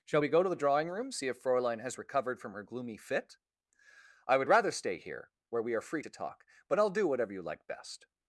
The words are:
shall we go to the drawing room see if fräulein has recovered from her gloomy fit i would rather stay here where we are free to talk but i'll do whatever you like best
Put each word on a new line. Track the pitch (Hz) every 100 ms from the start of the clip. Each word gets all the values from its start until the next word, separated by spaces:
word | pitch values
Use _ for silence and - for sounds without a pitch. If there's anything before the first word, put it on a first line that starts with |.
shall | - 156
we | 147
go | 160
to | 185
the |
drawing | 170 143 143 165
room | 190 269
see | - 131
if | 120
fräulein | 135 127 123 113
has | 123 113
recovered | 104 139 123 120
from | 120
her | 101
gloomy | 101 120 123 104
fit | - 151 - - _ _ _ _ - - - _ -
i | 131
would | 135
rather | 214 196
stay | - 117 85
here | 87 64 - _ _
where | 117
we | 113
are | 110
free | - 160
to | 113
talk | - 80 - _ - _
but | 175
i'll | 214
do | 190 180
whatever | 127 107
you | 95
like | 80 76 -
best | - - - - _